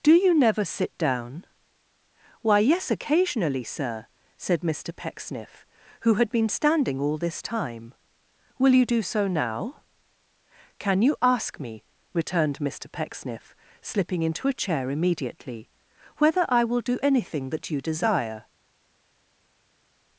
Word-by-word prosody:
'Do 310 Hz, +2 st, +9 dB
you 365 Hz, +1 st, +6 dB
never 225 Hz, -9 st, +4 dB
sit 185 Hz, -, -4 dB
down?' 130 Hz, 0 st, -2 dB, 1.0 s
'Why 215 Hz, -3 st, +5 dB
yes 295 Hz, -, +3 dB
occasionally, 240 Hz, -, +1 dB
sir,' 115 Hz, -3 st, -5 dB, 0.3 s
said 175 Hz, -2 st, -1 dB
Mister 160 Hz, 0 st, -3 dB
Pecksniff, -, -, -9 dB, 0.4 s
who 225 Hz, -1 st, +4 dB
had 230 Hz, +1 st, +2 dB
been 225 Hz, -2 st, +2 dB
standing 295 Hz, -, +2 dB
all 145 Hz, +2 st, -1 dB
this 170 Hz, 0 st, -3 dB
time. 120 Hz, -, -5 dB, 0.6 s
'Will 265 Hz, 0 st, +6 dB
you 255 Hz, 0 st, +7 dB
do 235 Hz, -2 st, +1 dB
so 205 Hz, +1 st, 0 dB
now?' 170 Hz, -, -3 dB, 1.0 s
'Can 195 Hz, 0 st, +2 dB
you 285 Hz, +5 st, +5 dB
ask 250 Hz, -2 st, +2 dB
me,' 115 Hz, -6 st, -9 dB, 0.3 s
returned 160 Hz, -4 st, 0 dB
Mister 145 Hz, -2 st, -5 dB
Pecksniff, -, -, -8 dB, 0.3 s
slipping 180 Hz, -3 st, -2 dB
into 160 Hz, +11 st, -1 dB
a 275 Hz, -2 st, 0 dB
chair 150 Hz, -, -1 dB
immediately, 135 Hz, -6 st, -3 dB, 0.5 s
'whether 315 Hz, +4 st, +4 dB
I 240 Hz, -1 st, +5 dB
will 240 Hz, +1 st, 0 dB
do 245 Hz, +1 st, -1 dB
anything 235 Hz, -, +1 dB
that 155 Hz, -, -5 dB
you 145 Hz, -4 st, -2 dB
desire? 155 Hz, -, -1 dB
185 Hz, 130 wpm, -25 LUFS, -, 1.0 s, Do